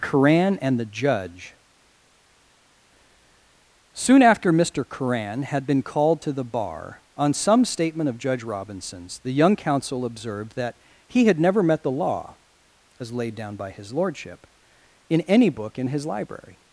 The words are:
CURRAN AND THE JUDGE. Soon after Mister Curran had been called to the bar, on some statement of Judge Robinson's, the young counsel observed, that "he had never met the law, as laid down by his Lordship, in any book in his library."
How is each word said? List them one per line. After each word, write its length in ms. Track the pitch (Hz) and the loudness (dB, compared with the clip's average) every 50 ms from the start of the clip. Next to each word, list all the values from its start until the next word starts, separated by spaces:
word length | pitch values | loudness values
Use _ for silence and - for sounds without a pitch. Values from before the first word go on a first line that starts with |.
CURRAN 560 | - - - 139 135 143 156 170 185 196 196 - | -4 2 2 4 6 6 6 6 4 2 0 0
AND 200 | 135 135 131 117 | -2 -2 -2 -2
THE 60 | 117 | -2
JUDGE. 680 | 107 104 110 127 143 127 101 92 87 87 90 - - - _ _ _ _ _ _ _ _ _ _ _ _ _ _ _ _ _ _ _ _ _ _ _ _ _ _ _ _ _ _ _ _ _ _ _ _ _ _ _ _ _ _ _ _ _ _ _ | -6 -6 -4 -2 0 0 -2 -4 -10 -14 -18 -20 -20 -20 _ _ _ _ _ _ _ _ _ _ _ _ _ _ _ _ _ _ _ _ _ _ _ _ _ _ _ _ _ _ _ _ _ _ _ _ _ _ _ _ _ _ _ _ _ _ _
Soon 300 | _ - - - 254 277 | _ -6 4 6 8 8
after 300 | 262 233 208 - - 190 | 8 8 6 4 2 2
Mister 320 | 165 165 170 - - 147 123 | 4 4 2 2 -2 -6 -8
Curran 580 | _ - - 139 127 123 117 107 101 107 131 | _ -6 -4 -2 -2 -2 -2 -4 -6 -6 -8
had 240 | 143 - 151 139 135 | -6 -4 -4 -4 -2
been 160 | 131 147 135 | 0 0 0
called 400 | 123 - - 151 147 156 165 151 | -2 -2 -2 0 2 2 2 0
to 120 | - 156 | -2 -6
the 120 | 139 135 127 | -6 -6 -8
bar, 560 | 120 113 120 104 90 80 76 - - - - _ _ _ | -6 -6 -6 -6 -6 -10 -12 -14 -16 -18 -20 _ _ _
on 160 | - 143 147 | -2 0 0
some 320 | 139 - - 202 214 247 247 | 0 0 2 4 4 4 4
statement 460 | - - - 165 160 156 160 160 139 | 2 0 -4 -4 -4 -2 -2 -4 -4
of 80 | 117 117 | -4 -4
Judge 240 | - 135 131 127 | -4 -4 -4 -4
Robinson's, 760 | 117 113 104 98 95 104 101 92 - - - 90 90 92 - - | -4 -8 -8 -8 -8 -10 -12 -14 -12 -14 -14 -16 -16 -16 -18 -12
the 140 | _ 131 | _ -4
young 240 | 131 139 156 185 208 | 2 4 4 4 4
counsel 480 | - - 160 143 135 - - 139 127 127 | 2 0 -2 -2 -2 -2 -4 -6 -6 -6
observed, 500 | 117 117 110 113 117 104 104 107 110 - | -6 -8 -8 -10 -10 -8 -10 -10 -10 -8
that 220 | 131 123 117 - _ _ _ _ _ _ _ | -8 -8 -8 -8 _ _ _ _ _ _ _
"he 160 | - 247 240 | 2 4 4
had 160 | 220 180 151 | 4 4 4
never 220 | 160 185 190 226 | 2 2 4 4
met 240 | 185 160 160 151 - | 2 2 2 0 0
the 80 | 147 | -4
law, 440 | 131 143 185 175 107 87 - - - _ _ _ _ _ _ _ _ _ _ _ _ _ | -4 -2 -2 -4 -4 -6 -8 -12 -18 _ _ _ _ _ _ _ _ _ _ _ _ _
as 140 | 127 113 | -14 -10
laid 240 | 120 123 117 117 110 | -6 -6 -6 -6 -8
down 200 | 113 110 104 104 | -10 -12 -12 -10
by 140 | 101 101 98 | -10 -10 -12
his 240 | 92 - 104 101 120 | -12 -14 -16 -6 -4
Lordship, 540 | 156 185 190 143 - - 87 87 - - _ _ _ _ _ _ _ _ _ _ _ _ _ | -2 -2 -2 -4 -8 -14 -16 -18 -20 -20 _ _ _ _ _ _ _ _ _ _ _ _ _
in 120 | 160 165 | 0 0
any 260 | 170 - 196 233 247 185 | 2 4 6 6 6 6
book 300 | 123 107 104 107 _ - | 2 -2 -10 -8 _ -6
in 100 | 127 131 | -6 -4
his 160 | 143 147 143 | -4 -4 -4
library." 540 | 156 - - - - - - - 92 90 _ _ _ | -4 -6 -6 -6 -8 -10 -16 -16 -20 -20 _ _ _